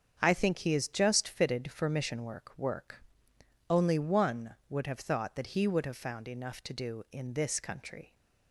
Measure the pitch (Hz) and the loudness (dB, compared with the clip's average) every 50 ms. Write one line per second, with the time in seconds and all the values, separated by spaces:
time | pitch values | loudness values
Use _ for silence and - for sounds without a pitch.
0 | _ _ _ _ - 165 180 - - 196 170 - - 170 156 143 127 - - - | _ _ _ _ 4 4 4 4 2 0 0 0 0 2 2 2 0 -2 2 4
1 | 202 208 214 - - - - - 170 139 123 123 127 139 - - 165 151 156 156 | 4 6 6 4 0 0 2 2 2 2 2 -2 -4 -8 -4 -2 0 0 0 0
2 | 135 - - 117 117 117 110 - _ - - - 131 131 110 - _ _ - - | -2 -2 -4 -6 -6 -8 -10 -12 _ -18 -10 -4 -2 -2 -2 -4 _ _ -20 -20
3 | - - _ _ _ _ _ _ - _ _ _ _ _ 170 175 175 170 165 151 | -20 -20 _ _ _ _ _ _ -20 _ _ _ _ _ 4 4 6 6 4 2
4 | 147 156 185 208 208 147 117 120 113 113 - _ _ _ 139 139 135 143 131 - | 2 4 4 4 4 4 0 -4 -8 -10 -14 _ _ _ -4 -2 -2 -2 -4 -6
5 | - - 156 117 110 - _ - 123 - - 185 202 202 185 165 147 139 123 - | -2 0 0 0 0 -4 _ -6 -8 -2 0 2 2 4 2 2 0 0 -8 -6
6 | - 131 120 113 110 123 123 123 127 127 117 - _ - 135 131 127 120 113 113 | -6 -8 -8 -6 -8 -10 -8 -6 -6 -8 -8 -8 _ -10 -6 -6 -4 -4 -6 -8
7 | - _ - 139 127 123 120 147 151 - - - - - - 135 - - - - | -10 _ -10 -8 -8 -4 -2 -2 0 0 -2 -4 -4 -6 -10 -10 -10 -12 -14 -14
8 | - _ _ _ _ _ _ _ _ _ | -16 _ _ _ _ _ _ _ _ _